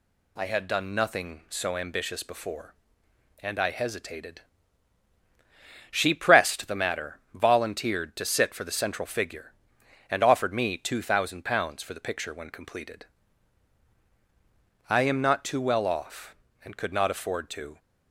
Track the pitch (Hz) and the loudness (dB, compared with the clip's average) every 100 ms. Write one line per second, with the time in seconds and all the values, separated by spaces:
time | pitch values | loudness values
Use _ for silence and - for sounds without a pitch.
0 | _ _ _ - 95 107 95 101 95 101 | _ _ _ -8 -2 -2 -2 -4 -2 -2
1 | 110 98 87 80 _ - 95 90 90 90 | -2 -2 -8 -14 _ -6 -4 -4 -4 -4
2 | - 87 - 90 98 76 - _ _ _ | -6 -8 -10 -10 -8 -10 -12 _ _ _
3 | _ _ _ _ 98 101 92 - 120 98 | _ _ _ _ -6 0 -2 0 -4 -4
4 | - 82 82 - _ _ _ _ _ _ | -10 -12 -12 -18 _ _ _ _ _ _
5 | _ _ _ _ _ _ - - - - | _ _ _ _ _ _ -20 -20 -8 0
6 | 151 156 - 156 - - - 101 92 80 | 2 2 10 10 10 -4 -6 0 0 0
7 | 76 - _ 95 117 120 113 101 120 95 | -6 -14 _ 2 6 6 4 -2 -2 -2
8 | 80 - - - 107 - 87 - 107 - | -6 -6 -2 2 0 0 -6 -2 -4 -4
9 | 90 - 90 78 - _ _ _ _ - | -6 -4 -4 -6 -18 _ _ _ _ -20
10 | _ 98 113 127 98 107 117 87 - 120 | _ 4 6 6 4 0 -2 -2 -4 -4
11 | - 101 92 90 - 117 82 73 - 87 | 2 0 0 -6 -2 -2 -2 -8 -12 -10
12 | - 104 87 78 82 - 82 90 78 - | -8 -8 -8 -10 -14 -14 -12 -12 -12 -16
13 | - _ _ _ _ _ _ _ _ _ | -20 _ _ _ _ _ _ _ _ _
14 | _ _ _ _ _ _ _ _ - 113 | _ _ _ _ _ _ _ _ 0 2
15 | 135 135 139 143 - 139 127 117 98 80 | 4 2 2 2 0 -2 2 2 2 -2
16 | - - - - _ _ 107 - 98 98 | -4 -16 -18 -20 _ _ -18 -8 -4 0
17 | 98 92 - 90 80 - 73 76 _ _ | 0 0 -4 -4 -6 -10 -12 -14 _ _
18 | _ | _